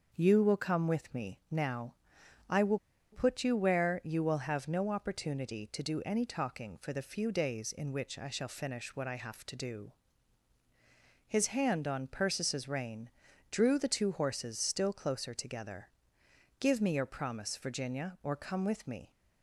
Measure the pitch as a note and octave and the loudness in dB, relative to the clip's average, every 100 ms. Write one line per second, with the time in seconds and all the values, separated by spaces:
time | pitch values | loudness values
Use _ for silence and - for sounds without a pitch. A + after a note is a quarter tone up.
0 | _ - F3 G#3+ G#3 G3+ - F3 E3 E3 | _ 4 8 8 8 4 2 2 4 0
1 | - B2+ G2+ - _ D#3+ C#3+ A#2+ A#2 _ | -2 -8 -8 -10 _ -2 0 -2 -8 _
2 | _ - - - - F#3+ G#3 G#3 _ _ | _ -20 -20 -20 0 2 4 2 _ _
3 | _ - G#3 - B3+ A#3 F#3+ F3 F3 F3 | _ 2 2 4 2 4 6 6 4 0
4 | D#3+ D#3+ D#3+ D#3 C3 D3 C#3+ F3 G#3 G3+ | 0 2 2 2 2 -2 0 0 0 -2
5 | - F#3+ D#3 C#3 C3 A2 G#2 - D3 D#3 | -2 -4 -2 -2 -4 -6 -6 -6 -2 -2
6 | - G#3+ A#3+ - C3+ - A2 F2 - C#3 | 0 0 0 -2 -4 -4 -12 -8 -6 -6
7 | - - A3+ F3+ D3 A2+ A2 - C#3+ C#3 | -6 -4 0 2 0 -2 -6 -6 -4 -4
8 | B2 - C#3 - B2+ - C#3+ B2 - - | -6 -8 -8 -6 -6 -6 -6 -6 -8 -6
9 | C3 B2 A#2+ A2+ - C3 B2+ A2 G#2 _ | -6 -6 -8 -12 -14 -8 -6 -6 -10 _
10 | _ _ _ _ _ _ _ _ _ _ | _ _ _ _ _ _ _ _ _ _
11 | - _ _ G#3+ - A#3+ C4+ E3+ C#3+ C3+ | -20 _ _ 0 0 0 2 2 0 -4
12 | C3 - F#3+ - E3 D3 B2+ C#3 A#2+ A2 | -6 -2 0 0 -2 -2 -4 -4 -4 -8
13 | A#2+ _ - - _ - A#3+ C#4+ C#4 - | -12 _ -20 -20 _ 4 4 4 0 2
14 | G3+ E3 C#3+ - A#2+ A2 - - G3 G3+ | 0 2 -2 -2 -8 -4 -4 0 -2 0
15 | D3 C3 - A#2 B2 A#2+ G#2 F#2+ - _ | -2 -2 -6 -8 -8 -8 -8 -10 -14 _
16 | _ _ _ _ _ _ C4+ B3 G3+ D3 | _ _ _ _ _ _ 2 4 4 2
17 | B2+ - C3+ A2+ G#2 - C3+ B2 B2+ C3 | 0 -4 -4 -4 -6 -6 -6 -4 -4 -4
18 | F3 F3+ C#3+ C#3+ - F#3+ F#3+ G#3+ - A2 | -6 -6 -6 -4 -4 -2 0 -2 -6 -10
19 | - _ _ _ | -12 _ _ _